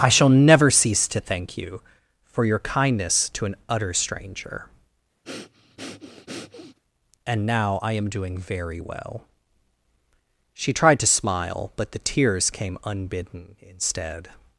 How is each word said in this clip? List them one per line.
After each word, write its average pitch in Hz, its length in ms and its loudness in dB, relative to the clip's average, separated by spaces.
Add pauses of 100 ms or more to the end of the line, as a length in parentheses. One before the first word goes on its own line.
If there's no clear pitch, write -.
I 131 60 6
shall 139 200 6
never 143 420 8
cease - 380 2
to - 100 -4
thank 90 400 -6
you 92 220 -10 (460)
for - 160 -2
your 107 140 2
kindness 123 760 0
to - 120 -4
an 98 100 -4 (120)
utter 104 260 -2
stranger. - 760 -8 (2500)
And 107 220 -2
now 107 340 0
I 110 120 -4
am 104 160 -2
doing 92 280 -6
very 85 440 -8
well." - 480 -12 (1200)
She - 220 -4
tried 156 240 6
to 113 80 -2
smile, 92 720 -2
but - 160 -6
the 113 80 -8
tears 107 500 0
came 90 320 -8
unbidden 92 800 -8
instead. 90 680 -8 (280)